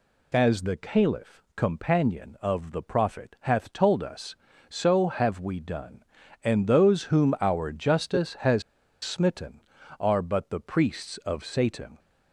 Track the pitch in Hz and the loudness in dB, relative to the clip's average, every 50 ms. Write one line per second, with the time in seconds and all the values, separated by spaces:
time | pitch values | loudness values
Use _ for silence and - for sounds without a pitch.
0 | _ _ _ _ _ _ - 123 127 120 113 95 90 101 92 - - - - 214 | _ _ _ _ _ _ 2 4 4 4 4 2 -2 -4 -4 -6 -8 0 2 4
1 | 208 156 90 62 - - - _ _ _ _ - - 98 82 - - - 165 175 | 4 4 0 -4 -8 -18 -20 _ _ _ _ -2 0 0 0 -4 0 0 2 2
2 | 156 120 87 82 - - - _ - 101 95 87 82 82 78 - - - - 117 | 2 0 0 -2 -12 -18 -16 _ -2 -2 -2 -2 -4 -6 -8 -8 -8 -2 0 0
3 | 110 101 - - - - - _ - 131 123 110 - - - - 185 208 190 107 | 0 0 -2 -10 -18 -18 -20 _ -2 0 0 0 -2 -6 -2 2 2 2 2 0
4 | 78 - - - - - - _ _ _ _ _ _ _ - - - 175 180 190 | -2 -8 -12 -14 -16 -16 -18 _ _ _ _ _ _ _ -12 0 2 2 4 4
5 | 185 175 - - 123 117 92 90 90 98 95 87 78 82 87 76 - - - - | 2 -2 0 0 0 0 0 -2 -6 -6 -6 -6 -6 -8 -8 -8 -8 -12 -18 -20
6 | _ _ _ - - - - _ - 117 113 104 98 98 120 151 190 202 202 170 | _ _ _ -20 -20 -20 -20 _ 0 2 2 2 4 4 6 6 6 6 4 2
7 | - - 160 156 151 139 135 - 101 98 90 85 80 76 76 78 - 143 151 165 | 0 0 2 4 4 2 2 2 0 0 0 0 -2 -6 -8 -4 0 0 0 0
8 | - - - 135 165 - - - - 131 123 107 - _ _ _ _ _ _ _ | 0 -2 -2 -2 -2 -4 -8 -2 0 2 2 2 0 _ _ _ _ _ _ _
9 | - - - - 180 180 - - - 58 67 - _ _ _ _ - - - _ | -12 -10 -2 0 0 0 0 -2 -14 -14 -14 -20 _ _ _ _ -20 -20 -12 _
10 | - 104 104 101 90 87 101 95 - _ - 82 _ - - 165 160 110 - - | 0 2 2 2 0 0 -2 -4 -2 _ -8 -8 _ -2 0 0 0 0 -2 -8
11 | - - - - _ 98 87 76 - - - 131 127 117 - - - - 76 _ | -14 -14 -16 -10 _ -6 -6 -6 -6 -6 -2 0 0 0 -2 -6 -16 -16 -18 _
12 | _ _ _ _ _ _ | _ _ _ _ _ _